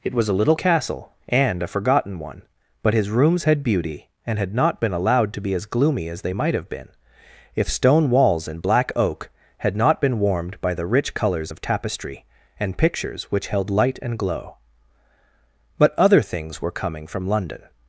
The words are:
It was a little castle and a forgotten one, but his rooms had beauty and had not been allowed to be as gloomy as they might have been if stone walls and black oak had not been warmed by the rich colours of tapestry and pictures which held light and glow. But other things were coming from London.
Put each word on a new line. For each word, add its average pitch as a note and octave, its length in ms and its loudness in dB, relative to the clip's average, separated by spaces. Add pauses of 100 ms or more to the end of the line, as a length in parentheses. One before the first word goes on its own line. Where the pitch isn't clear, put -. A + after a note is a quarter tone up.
It B2+ 120 -4
was A#2 120 2
a G2+ 60 0
little A2 220 2
castle D#3 600 -2 (140)
and A#2+ 340 0
a F2 60 -2
forgotten G#2 520 0
one, D2+ 240 -12 (400)
but G#2+ 100 4
his G#2 180 0
rooms D#3 320 4
had D3+ 220 2
beauty E2+ 440 -2 (160)
and A2 140 -2
had G2 160 -4
not C#3+ 240 0
been G#2 140 0
allowed G#2 400 0
to G#2 80 -8
be G2 120 -2
as F#2 120 -2
gloomy A#2+ 420 0
as E2+ 140 -8
they F#2 120 -4
might C3+ 220 -2
have F2 160 -4
been C2+ 200 -10 (680)
if - 160 0
stone C#3+ 400 4
walls G#2 360 2
and E2 140 -8
black A2+ 340 0
oak F#2+ 360 -2 (280)
had G2+ 160 -2
not A#2 240 2
been B2+ 200 0
warmed F#2+ 420 -2
by F2+ 140 0
the E2+ 100 -4
rich A#2+ 300 0
colours E2+ 360 -2
of - 120 -12
tapestry - 680 -6 (320)
and G2 180 -4
pictures - 540 -2
which G2+ 160 -2
held G2+ 240 -2
light A2+ 320 0
and A#2+ 160 -6
glow. F#2+ 380 -6 (1200)
But D3+ 180 4
other F#3 260 6
things D#2+ 380 -6
were F2 120 -2
coming D#2 340 -6
from F#2 220 -6
London. F#2+ 340 -2 (260)